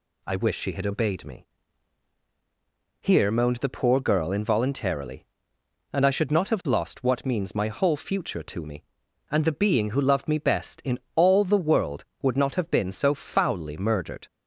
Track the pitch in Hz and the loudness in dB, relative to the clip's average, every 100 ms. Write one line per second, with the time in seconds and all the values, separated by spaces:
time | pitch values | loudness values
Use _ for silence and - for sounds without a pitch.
0 | _ _ - 95 110 - - 87 98 101 | _ _ -6 0 0 0 -6 -4 -4 0
1 | 110 92 69 64 _ _ _ _ _ _ | -2 -2 -8 -14 _ _ _ _ _ _
2 | _ _ _ _ _ _ _ _ _ _ | _ _ _ _ _ _ _ _ _ _
3 | - 175 101 113 123 123 131 - 123 131 | 2 4 4 2 0 0 -4 0 2 2
4 | 127 98 80 101 107 107 131 135 101 76 | 2 2 2 -2 0 0 0 -2 -4 -4
5 | 65 67 _ _ _ _ _ _ _ 139 | -6 -10 _ _ _ _ _ _ _ 0
6 | 135 135 139 151 190 214 151 107 85 - | 0 0 0 0 0 -2 0 -2 -2 -2
7 | 123 123 131 117 98 107 107 107 185 151 | -2 0 -2 -2 -2 -2 -4 0 0 0
8 | - 196 170 85 - 92 76 73 _ _ | -2 -4 -4 -8 -6 -8 -8 -10 _ _
9 | _ _ _ 156 151 147 208 139 107 117 | _ _ _ 0 0 0 2 2 2 0
10 | 135 139 - 151 147 92 - - 135 123 | 2 2 2 0 0 0 -2 -8 -4 -4
11 | _ - 180 190 190 202 151 143 80 73 | _ 2 4 4 4 0 4 2 2 -6
12 | - _ 135 123 139 185 165 131 92 - | -12 _ 0 2 0 0 0 0 0 0
13 | 143 151 - - 170 95 78 78 104 104 | 0 0 -2 0 0 -2 -4 -4 0 0
14 | 85 - - _ | -2 -10 -14 _